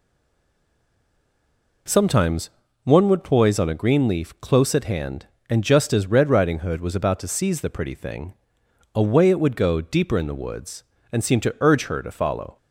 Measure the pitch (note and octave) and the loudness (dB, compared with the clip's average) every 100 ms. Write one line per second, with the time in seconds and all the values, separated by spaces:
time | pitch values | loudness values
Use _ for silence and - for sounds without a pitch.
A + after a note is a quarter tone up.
0 | _ _ _ _ _ _ _ _ _ _ | _ _ _ _ _ _ _ _ _ _
1 | _ _ _ _ _ _ _ _ - G3+ | _ _ _ _ _ _ _ _ -2 0
2 | G3+ A#2 E2 E2 - _ _ _ - D#3 | 2 2 2 -2 -6 _ _ _ 4 4
3 | G3+ F#3 - C3 G#2+ G2+ E2+ D#2 A2 C#3+ | 6 0 2 2 4 2 -2 -2 0 2
4 | B2 E2+ E2+ - - C3 C3+ D3 - F2 | 2 -2 -4 -14 0 2 2 -2 -4 -6
5 | C#2 C2+ - _ _ A2+ G#2 C#3+ - A2+ | -6 -10 -14 _ _ -2 4 2 4 -2
6 | G2 A#2 D3 A#2 F2 E2 F2 E2 F2 F#2 | 2 2 4 2 2 -2 -4 -4 -4 -2
7 | G2+ F#2+ F2 - F#3+ E3+ - - D2 B1+ | -2 -2 -6 -4 -4 -4 -6 -6 -8 -8
8 | B1+ A#1 E2+ - _ _ _ _ _ A2 | -10 -10 -12 -16 _ _ _ _ _ -2
9 | G#2+ B2+ F#3 F#3 D3+ A#2 F#2 E2 D#2+ E3 | 2 4 4 2 -2 0 0 0 -2 -4
10 | F3 G#2 D2+ C#2 B1 A1+ - - _ _ | -2 -2 -4 -8 -10 -10 -14 -20 _ _
11 | _ A#2 - A#2+ A#2 - D3 D3 - C#2+ | _ -6 0 0 0 0 2 2 0 -8
12 | B1 - D#2 A#1 G1+ _ _ | -8 -4 -4 -4 -10 _ _